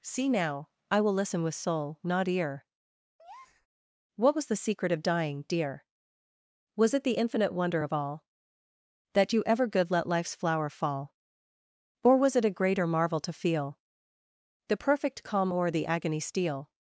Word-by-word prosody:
"See 260 +2 -2
now; 155 - -1 0.2
I 200 - +4
will 210 -1 +3
listen 195 -3 -1
with 160 -1 -2
soul, 155 -2 -4
not 180 +1 0
ear; 160 -7 -2 1.5
What 260 +7 +5
was 310 -2 -3
the 220 - 0
secret 195 -4 -1
of 155 -2 -2
dying, 155 -5 -1
dear? 160 -6 -3 0.9
"Was 225 +4 +4
it 275 - +1
the 250 -4 0
infinite 230 -4 +1
wonder 175 -3 -1
of 150 +1 -4
all 145 +1 -4 0.9
That 195 +2 +4
you 225 -2 +3
ever 240 +3 +3
good 185 -4 +1
let 170 -2 +1
life's 170 -1 -1
flower 160 -3 -1
fall? 145 -1 -5 0.9
"Or 255 +2 +9
was 270 -1 +3
it 245 - +4
a 205 -5 +1
greater 190 -1 +2
marvel 165 -1 +1
to 175 - -5
feel 150 -4 -2 0.9
The - - +2
perfect 285 -1 0
calm 190 -3 0
o'er 180 -1 +1
the 165 -2 -1
agony 165 -1 -1
steal? 155 -3 -3
175 Hz, 165 wpm, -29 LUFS, 155-210 Hz, 1.5 s, Or